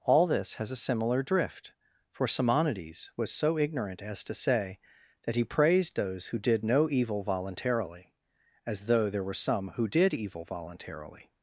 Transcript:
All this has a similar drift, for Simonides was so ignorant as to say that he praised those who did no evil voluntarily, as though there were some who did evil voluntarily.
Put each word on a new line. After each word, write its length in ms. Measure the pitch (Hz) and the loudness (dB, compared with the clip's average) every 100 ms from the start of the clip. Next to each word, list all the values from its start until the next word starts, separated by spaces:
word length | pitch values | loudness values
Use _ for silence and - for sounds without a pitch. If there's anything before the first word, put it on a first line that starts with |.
All 220 | - 139 | 6 4
this 280 | 180 123 92 | 6 2 0
has 180 | - 110 | -4 -2
a 40 | |
similar 460 | 127 - 117 113 127 | 0 0 2 2 0
drift, 520 | 135 185 117 - - _ _ _ _ | 0 0 0 -6 -20 _ _ _ _
for 180 | - 131 | -4 0
Simonides 840 | - 120 131 165 98 80 80 - | 2 4 4 2 -2 -8 -10 -10
was 160 | - 110 | -4 -2
so 260 | - 151 160 | 0 0 0
ignorant 440 | 151 151 101 92 | -2 -2 -4 -6
as 220 | 104 101 | -8 -6
to 100 | - | -2
say 460 | 110 - 120 95 95 _ - _ _ | 0 2 2 0 -8 _ -20 _ _
that 120 | - | -2
he 80 | 117 | 0
praised 520 | 117 - 151 185 175 | 0 4 4 4 2
those 320 | - 98 92 - | -2 -4 -4 -6
who 120 | 113 | -2
did 260 | 117 113 | 2 2
no 260 | 110 131 160 | 4 2 4
evil 340 | 135 113 104 | 2 0 -2
voluntarily, 920 | 98 95 95 95 127 120 85 90 - _ _ _ _ _ | -2 -2 -2 -4 -2 -2 -2 -10 -20 _ _ _ _ _
as 220 | - 104 101 | -6 -6 2
though 240 | 117 104 | 2 2
there 140 | 101 | -2
were 100 | 95 | -2
some 360 | 98 - 110 95 | 0 0 0 -2
who 180 | - 110 | -2 0
did 260 | 156 190 | 2 2
evil 300 | 143 104 82 | 0 -6 -8
voluntarily. 840 | 82 90 82 87 - 76 78 95 - _ | -8 -8 -8 -12 -12 -10 -12 -14 -20 _